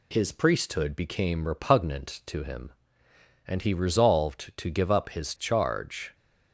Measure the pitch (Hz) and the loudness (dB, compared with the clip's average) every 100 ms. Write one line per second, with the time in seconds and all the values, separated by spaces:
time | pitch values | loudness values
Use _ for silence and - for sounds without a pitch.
0 | _ 113 98 - 160 170 - - 76 73 | _ 0 0 2 2 2 0 -2 -2 -2
1 | 85 - 92 82 80 78 - 135 80 69 | -4 -2 0 0 -2 -4 4 4 4 -6
2 | 69 - - 76 67 62 62 _ _ _ | -8 -14 -8 -8 -6 -8 -12 _ _ _
3 | _ _ _ _ - 95 110 90 90 90 | _ _ _ _ -6 -2 0 0 2 6
4 | 117 80 76 - - - 90 82 90 104 | 6 6 2 -4 -16 -8 -4 -2 2 2
5 | - 87 76 - - 113 67 52 - - | 0 -8 -8 -8 -2 0 0 -2 -8 -12
6 | - _ _ _ _ | -14 _ _ _ _